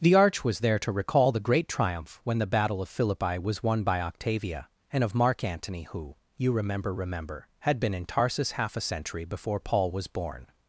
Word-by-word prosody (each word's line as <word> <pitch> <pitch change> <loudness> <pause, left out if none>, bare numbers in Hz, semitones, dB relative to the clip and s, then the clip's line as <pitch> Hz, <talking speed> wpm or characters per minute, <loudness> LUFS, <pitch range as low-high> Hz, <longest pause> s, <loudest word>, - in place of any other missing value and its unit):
The 170 +3 +8
arch 195 0 +7
was 115 -4 0
there 110 -3 +4
to 115 - -2
recall 125 +7 +4
the 115 -4 -3
great 155 +8 +4
triumph 85 -7 -2
when 115 -2 0
the 110 - +1
battle 105 -1 +1
of 95 - -6
Philippi 100 -6 0
was 95 +2 -3
won 110 -1 +1
by 90 -2 +1
Octavia, 95 +1 -4 0.2
and 135 -3 +2
of 110 - -1
Mark 120 +1 +3
Antony 90 -3 -5
who, 75 -1 -10 0.2
you 130 -1 +2
remember 100 -3 -1
remember, 90 -4 -7
had 145 -4 +1
been 110 -3 0
in 90 -2 -5
Tarsus 125 +6 +1
half - - -3
a - - -2
century 85 0 -5
before 105 +4 -4
Paul 95 -3 +1
was 95 -1 -5
born. 60 +1 -7
105 Hz, 210 wpm, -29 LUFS, 90-120 Hz, 0.2 s, The